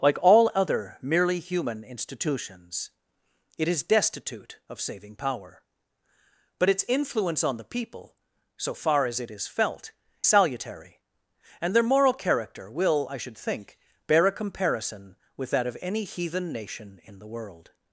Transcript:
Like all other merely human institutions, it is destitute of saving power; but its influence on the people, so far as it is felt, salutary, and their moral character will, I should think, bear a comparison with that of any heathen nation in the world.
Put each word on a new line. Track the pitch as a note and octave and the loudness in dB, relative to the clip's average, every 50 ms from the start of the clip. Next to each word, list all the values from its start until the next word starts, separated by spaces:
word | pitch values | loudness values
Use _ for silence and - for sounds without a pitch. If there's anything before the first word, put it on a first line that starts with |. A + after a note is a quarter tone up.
Like | C#3 C#3+ D3 - | 6 4 4 6
all | - F3 G#3 A#3 A#3 G#3+ - | 8 8 8 10 8 6 2
other | F#3+ F#3+ D3+ C3+ A2+ G#2 F#2+ - - | 0 2 2 0 -2 -2 -6 -12 -10
merely | B2+ C3+ D#3 F3 F3+ F3+ F3+ F3+ | -2 0 2 2 4 2 0 -2
human | - - F3+ F3 D3+ B2 A2 A2 A2 | -4 -2 -2 -2 -2 -2 -4 -6 -10
institutions, | G#2+ B2+ A2+ - - C3+ A2+ - D#3+ C#3+ B2 - - G2 F2 F2+ F2 - - - - _ _ _ _ _ _ _ _ _ _ _ _ _ - | -12 -10 -10 -8 -10 -8 -4 -2 0 0 -2 -4 -10 -14 -18 -16 -10 -8 -8 -8 -10 _ _ _ _ _ _ _ _ _ _ _ _ _ -2
it | D#3 | -2
is | D#3+ F3+ D3 - | 0 0 -2 2
destitute | - G#3 A3 F#3 - - D3 _ - B2+ G#2+ - - - _ _ | 4 4 4 4 2 -4 -6 _ -10 -10 -10 -14 -16 -20 _ _
of | _ B2 - | _ -10 -8
saving | - - A2+ F#2+ G2 G#2 G#2+ | -6 -8 -8 -10 -12 -16 -12
power; | - C#3 C#3 C3 G#2+ F#2+ F2 - - _ _ _ _ _ _ _ _ _ _ _ _ _ _ _ _ _ _ _ | -4 -4 -2 -2 -4 -8 -16 -20 -20 _ _ _ _ _ _ _ _ _ _ _ _ _ _ _ _ _ _ _
but | _ F3+ F#3+ | _ 2 2
its | G3 F#3+ - | 2 0 0
influence | - B3 C#4 D4 - - A3+ G3 F3 D#3+ - - | 0 0 0 0 -2 -2 -2 0 0 0 0 0
on | C#3+ B2 | 0 -2
the | A2 A2 _ | -2 -8 _
people, | - A#3+ A#3 _ - F#2 F#2 - _ _ _ _ _ _ _ _ _ | -6 -6 -6 _ -10 -14 -14 -16 _ _ _ _ _ _ _ _ _
so | - - D3 A#2 | -8 -8 -6 -6
far | - - D#3+ D3+ C#3+ C3+ | -2 0 2 2 4 2
as | B2 A#2 A#2 | 0 -2 -4
it | B2 G#2 | -6 -6
is | G#2+ G2+ - | -8 -10 -12
felt, | - - - A3 D#3+ F#2+ - - - _ _ _ _ _ _ - | -6 -2 0 0 0 -2 -8 -14 -20 _ _ _ _ _ _ 0
salutary, | - G#3+ G#3 F#3+ D#3 B2+ A2+ - A#2+ G2 E2 D#2+ F2 _ _ _ _ _ _ _ _ _ _ _ - - _ | 4 6 6 6 4 0 -6 -8 -10 -12 -12 -14 -18 _ _ _ _ _ _ _ _ _ _ _ -20 -10 _
and | E3 F3+ G3 | -4 2 2
their | A#3 | 2
moral | A#3 A3+ C4 C#4 C#4 C4+ B3+ | 4 4 4 6 6 4 4
character | - - F#3 D3 A#2+ A2 - _ - F#2+ G2+ | 2 2 2 2 2 2 -4 _ -14 -14 -8
will, | A#2 D3+ F#3+ F3+ D#3 D3 C#3 B2 | -4 0 2 4 4 2 0 -2
I | C#3 | -6
should | B2 - C3 A2 | -8 -8 -10 -12
think, | - - A3+ F#3 A2+ G2+ - - _ _ _ _ _ _ - | -8 -6 -6 -6 -6 -8 -16 -20 _ _ _ _ _ _ 4
bear | D3+ D#3+ F3 | 4 6 6
a | G3 F#3 | 4 2
comparison | - G#3+ G3+ - - G3 E3 B2+ A2+ - - A2 G2 G2 G2 F#2 _ _ _ _ | 0 -6 -6 -4 -2 0 0 0 -2 -4 -8 -10 -10 -16 -18 -20 _ _ _ _
with | - C3+ - | -8 -4 -2
that | - C3 A#2+ | 0 0 0
of | B2 A#2 - | -2 -6 -6
any | - F3+ G3+ A3 G#3 | -6 -4 -4 -4 -4
heathen | - - F3 F3 E3 D3+ F#3 F#3 E3+ | -6 -6 -6 -4 -4 -4 -4 -4 -4
nation | C#3 A#2 G#2+ G2+ - - G#2+ G2+ G2 F2+ _ | -6 -8 -8 -10 -12 -12 -12 -14 -16 -18 _
in | - G2+ F#2+ | -20 -18 -16
the | G#2+ | -12
world. | G#2+ A2+ A#2 A2+ G2+ F2 E2+ E2 - _ _ _ _ | -10 -8 -8 -8 -10 -12 -16 -20 -20 _ _ _ _